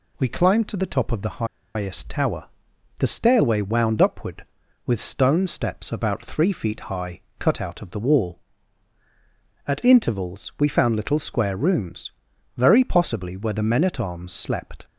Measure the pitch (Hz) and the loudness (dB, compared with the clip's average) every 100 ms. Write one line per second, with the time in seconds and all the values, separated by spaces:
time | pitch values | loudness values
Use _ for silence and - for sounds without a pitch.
0 | _ _ 127 - 185 220 214 185 185 - | _ _ -4 2 2 2 0 -4 -2 -2
1 | - 110 101 - 113 _ _ 110 98 - | 0 -2 -2 -4 -6 _ _ -6 -4 -4
2 | - - 135 80 - _ _ _ _ - | -4 -2 -2 -4 -10 _ _ _ _ -2
3 | 127 - 233 254 127 107 98 117 113 110 | 2 4 4 4 4 2 0 0 2 2
4 | 196 - 95 85 - _ _ _ - 117 | 2 0 -12 -12 -20 _ _ _ -4 0
5 | - - 131 160 190 - 107 - - 104 | 0 2 2 2 0 -2 -2 -4 -6 -2
6 | 107 101 - - 185 185 110 104 - 92 | -2 -4 -6 -2 -2 0 -4 -4 -6 -6
7 | 90 87 _ _ 160 - 90 - 95 104 | -6 -10 _ _ -2 0 -6 -8 -10 -4
8 | 117 147 90 - _ _ _ _ _ _ | 2 2 2 -8 _ _ _ _ _ _
9 | _ _ _ _ _ _ - 139 240 254 | _ _ _ _ _ _ -6 0 6 6
10 | - 98 90 95 - - 147 - 120 110 | 4 -2 -6 -4 -6 -2 0 2 2 0
11 | - 151 - - 101 95 156 160 90 - | 0 -2 0 -2 -2 0 0 0 -2 -6
12 | - _ _ _ _ - 131 233 247 175 | -8 _ _ _ _ 2 4 4 4 2
13 | 170 101 90 95 110 104 107 120 180 - | 2 -2 -6 -4 -4 0 0 2 0 -2
14 | 98 85 90 - - 101 - - - | -6 -6 -2 -2 0 -4 -6 -16 -14